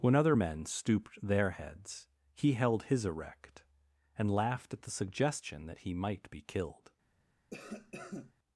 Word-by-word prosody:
When 125 +2 +7
other 150 +1 +7
men 80 - +2
stooped 110 +4 0
their 100 -1 +3
heads 80 +3 -12 0.3
he 145 - +4
held 120 -3 +3
his 130 -6 +1
erect, 80 -5 -8 0.5
and 105 -2 +1
laughed 115 +5 0
at - - -9
the - - -9
suggestion 100 - -1
that 85 - -12
he 95 - -6
might 95 +2 -4
be - - -14
killed. - - -6
105 Hz, 140 wpm, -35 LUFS, 90-125 Hz, 0.5 s, When